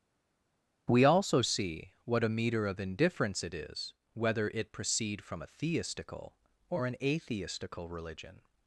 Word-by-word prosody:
We 120 +3 +8
also 160 -3 +7
see 95 -5 0
what 120 0 +1
a 115 - +4
meter 115 -1 +1
of 100 -1 -3
indifference 110 - +1
it - - -7
is - - -7 0.2
whether 110 -1 +1
it 110 -1 -5
proceed 105 -3 0
from 95 -5 -10
a - - -11
theistical 155 0 -5 0.4
or 125 - -1
an 125 -1 -3
atheistical 120 - -3
religion. 80 -2 -11
115 Hz, 140 wpm, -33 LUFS, 95-125 Hz, 0.4 s, We